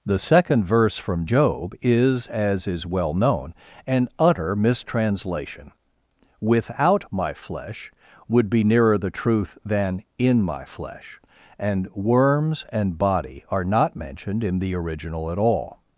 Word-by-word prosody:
The 100 -1 0
second 155 - +4
verse 110 +3 +3
from 85 -4 -4
Job 120 - +1
is 125 0 +3
as 100 -3 -2
is 85 -1 -5
well 85 -4 -2
known - - 0 0.3
an 130 -1 +1
utter 165 - +3
mistranslation: 110 -2 -2 0.7
"without 115 - +2
my 95 -2 -3
flesh" - - -12 0.4
would 115 -2 +3
be 115 0 +3
nearer 110 0 +5
the 95 -1 -4
truth 110 -8 -1
than 100 -2 -2
"in 125 -2 +3
my 75 -9 -4
flesh," - - -14 0.4
and 100 -1 -2
"worms" 140 +9 +2
and 100 -6 -2
body 80 -9 -1
are 95 -2 -2
not 105 +5 +1
mentioned 90 +9 -6
in 90 -2 -1
the 95 0 -3
original 80 -1 -6
at 85 - -5
all. 115 0 0
105 Hz, 140 wpm, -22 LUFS, 90-120 Hz, 0.7 s, nearer